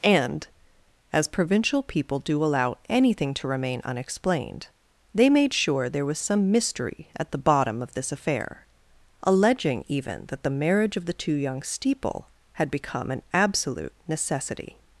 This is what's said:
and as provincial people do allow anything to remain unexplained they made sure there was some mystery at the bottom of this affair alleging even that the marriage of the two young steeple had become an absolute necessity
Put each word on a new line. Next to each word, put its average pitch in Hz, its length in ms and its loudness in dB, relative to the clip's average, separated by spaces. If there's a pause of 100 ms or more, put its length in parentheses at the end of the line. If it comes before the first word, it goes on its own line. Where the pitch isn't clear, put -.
and 151 440 4 (640)
as 151 140 2
provincial 208 560 0
people 139 360 -2
do 147 240 0
allow 135 340 0 (120)
anything 226 460 2
to - 120 -6
remain 131 360 -2
unexplained - 840 -4 (460)
they 240 160 6
made 285 240 4
sure 135 360 0
there 143 160 -2
was 147 120 -2
some 202 340 2
mystery - 680 -2
at - 140 -6
the 156 60 -4
bottom 135 440 4
of 123 120 -10
this - 180 -6
affair - 540 -4 (580)
alleging 190 640 4
even 131 400 -4
that - 160 -10
the 139 60 2
marriage 185 480 2
of 175 80 -6
the 170 80 -4
two - 220 -2
young 135 280 -4
steeple - 640 -4 (240)
had 147 180 -2
become 131 400 -6
an 127 100 -4 (120)
absolute 160 600 0 (140)
necessity - 680 -4 (240)